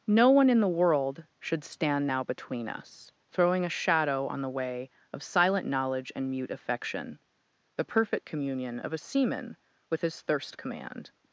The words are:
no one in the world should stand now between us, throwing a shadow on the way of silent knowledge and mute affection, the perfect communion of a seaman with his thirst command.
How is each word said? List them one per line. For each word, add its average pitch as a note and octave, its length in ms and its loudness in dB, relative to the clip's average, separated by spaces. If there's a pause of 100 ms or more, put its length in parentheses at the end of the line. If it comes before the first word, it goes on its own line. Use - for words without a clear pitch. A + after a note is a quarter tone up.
no A3+ 220 6
one C4+ 200 8
in A#3 120 6
the G#3 60 4
world D#3+ 580 2 (140)
should D#3+ 240 -4
stand C#3+ 440 -2
now C3 180 0
between A#2+ 440 -6
us, - 440 -14 (180)
throwing F3+ 340 2
a F3 60 -2
shadow C#3+ 580 0
on C#3 140 -6
the C3+ 80 -4
way B2+ 400 -6 (240)
of C#3+ 100 -10
silent F#3 440 2
knowledge C3 480 -2
and C3+ 160 -4
mute C3 200 -4
affection, F#2+ 680 -6 (580)
the - 80 -2
perfect - 400 0
communion C3 540 -4
of C#3+ 140 -4
a D#3 60 -6
seaman G3+ 580 -2 (320)
with D#3+ 120 -2
his E3 200 -4
thirst - 360 -4
command. - 540 -10 (220)